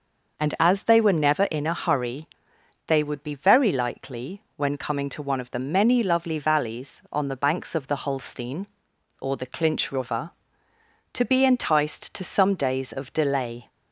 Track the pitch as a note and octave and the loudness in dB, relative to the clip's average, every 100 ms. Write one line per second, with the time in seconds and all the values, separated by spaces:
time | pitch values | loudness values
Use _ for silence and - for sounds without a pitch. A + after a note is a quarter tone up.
0 | _ _ _ _ D3+ - E3+ G3 - A3+ | _ _ _ _ -4 2 2 2 4 4
1 | G#3+ E3+ C#3+ D3+ F#3+ D3+ D3+ F3 - C#3 | 6 4 2 2 0 0 -4 -4 0 0
2 | B2 C3 E3 _ _ _ _ _ - D#3 | 0 -6 -12 _ _ _ _ _ 0 0
3 | D3 D3 D3+ C#3+ F#3+ B3 B3+ C3+ A#2+ - | 0 -4 -6 0 4 6 4 0 -2 -6
4 | - B2 C3 G3 _ - C#3+ C#3+ - C#3+ | -10 -8 -8 -10 _ -4 -2 -2 -2 -2
5 | C#3 - C#3 C3+ B2 B2 C3 F#3 A3 B3 | -2 -6 -4 -4 -4 -6 0 2 4 4
6 | G3+ E3+ E3 D#3 D3 D#3 A#2 A#2 C#3 - | 2 0 0 -2 2 2 0 -6 -8 -10
7 | - D3+ C#3+ C3 C#3+ E3 - D#3+ C#3 C#3 | -6 -4 -4 0 0 0 -4 -6 -4 -4
8 | - C3+ - - A#2+ D3 G3+ _ _ _ | -4 -6 -6 -8 -6 -6 -8 _ _ _
9 | _ _ C3+ C3+ C3 - D#3+ D3+ - C3+ | _ _ -6 -4 -6 -2 -2 0 -4 -6
10 | B2 A#2 D#3 _ _ _ _ _ _ _ | -4 -4 -6 _ _ _ _ _ _ _
11 | _ - A#3 B3+ C4 B3 - D3+ D3+ - | _ -4 2 4 4 2 2 2 2 -4
12 | - - F#3 - G3 F#3+ C3+ C3 C3 - | -8 -6 -2 2 2 2 0 -2 -4 -6
13 | C#3 - C#3+ C3+ A#2+ A#2+ - _ _ | -4 0 0 0 -4 -8 -14 _ _